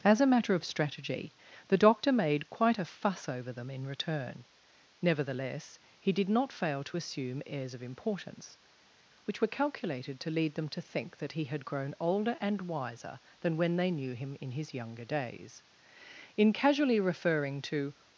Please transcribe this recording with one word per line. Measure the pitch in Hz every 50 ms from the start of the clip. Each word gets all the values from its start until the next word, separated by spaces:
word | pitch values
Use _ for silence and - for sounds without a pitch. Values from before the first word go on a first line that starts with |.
| -
As | 196 214 214
a | 277
matter | 269 254 240 - - 196
of | 165 -
strategy, | - - - 151 143 - - 139 - 131 - - 160 _ _ - - - - -
the | - 190
doctor | 185 214 214 226 - - 277
made | 262 233 175 151 147 147 - _
quite | - - 226 233 233 -
a | 175
"fuss" | - - - - 208 175 - - -
over | 131 123 120 123 120
them | 120 120 131
in | 135 131 131
return; | 135 139 - - - 156 147 127 120 - - 123 _ _ _ _ _ _ _ _ _ _ _
nevertheless, | - 175 160 143 139 139 127 127 135 127 131 147 - - - - _ - - _
he | - 196
did | 180 196 196
not | 185 214 233 277 262
fail | - - 190 160 143 139 143
to | - -
assume | 170 156 - - 151 131 123 127 143 -
airs | - 147 143 131 127 127
of | 120
importance, | 123 123 131 - - 226 202 170 - - - - - - - _ _ - _ _ _ _ _ _ _ _ _ _ _
which | - 208 -
were | 233
calculated | 208 - - 285 294 - - - 185 139 127 127 - 135 131
to | - 165
lead | 160 160 160 156 151
them | - 156
to | 147 - 180
think | - - - 151 120 170 -
that | - - 143
he | - 160 156
had | 120 151 147 -
grown | - 147 139 135 139 -
older | - 165 170 185 208 214 233 247 330
and | - 202 208 196 190
wiser | 175 165 147 131 117 117 117 - 87 - 131 _ - - _
than | - 175 160
when | 156 170 170 170
they | 180 180 185
knew | 180 147 135 127 123
him | 113 139 139 139 -
in | - 131
his | 120 151 156 - -
younger | 127 117 113 113 113 117
days. | 110 151 147 127 117 101 101 87 127 - - _ _ _ _ _ - - - - - - - - - -
In | - 214 220
casually | 208 - - 277 294 277 294 262 233 214
referring | 190 185 165 - - 180 160 151 143 139 139 143
to | 135 - 160 147 139 143 147 _ _ _ _